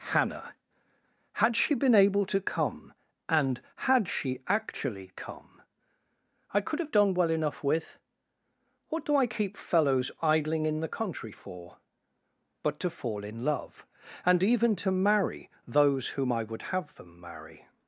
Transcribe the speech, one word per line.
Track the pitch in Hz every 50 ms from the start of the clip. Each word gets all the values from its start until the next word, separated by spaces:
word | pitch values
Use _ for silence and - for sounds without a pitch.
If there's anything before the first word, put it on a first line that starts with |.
| -
Hannah, | - - 156 131 98 78 73 - - - _ _ _ _ _ _ _ _ _ _ _ _ _ _ _ _
had | - 202 240 226
she | - - - 294
been | 233 285 262 233
able | 208 196 202 185 202 196
to | - - 196
come, | 196 - - 170 151 117 - 76 - - - _ _ _ _ _ _ -
and | 165 156 139 135 131 - _ - _
had | - - - 262 254 190 -
she | - - - 131 127 - _
actually | - 196 220 214 - - - - 131 104 98 95 92 _
come, | - - - 87 76 - - - - - _ _ _ _ _ _ _ _ _ _ _ _ _ _ _ _ _
I | - -
could | 202 - - 294
have | 320 302
done | - 208 208 202 185
well | 180 175 165
enough | 165 160 156 147 - - -
with. | 139 151 165 160 - - _ _ _ _ _ _ _ _ _ _ _ _ _ _ _ _ _ _ _
What | 311 320 311
do | - 294
I | 277 254
keep | 233 - - 214 190 -
fellows | - - - - 170 156 139 135 127 127 - - _
idling | - 156 156 160 147 156 160 160 156
in | 156 156 156
the | 160 151
country | - - 226 190 151 - - 110
for, | 117 - - 101 90 90 87 87 - _ _ _ _ _ _ _ _ _ _ _ _ _ _ _ _ _
but | - 151 147 _
to | - 175
fall | - - - 120 107 104
in | 101 104 110 117 120
love, | 147 147 107 85 - - - - _ _ _ - - - - -
and | 185 180 170
even | 180 214 240 208 226 233 208
to | - - 190
marry | 190 185 190 202 214 208 175 110 78 73 69 _ _ _ _
those | - 117 147 147 143 139 135 123 -
whom | - - 135 127
I | 120 117 113
would | 107 113 107
have | - - - 185 165 - -
them | - 92 87 85 87
marry? | 87 85 82 78 80 80 80 76 - _ _ _ _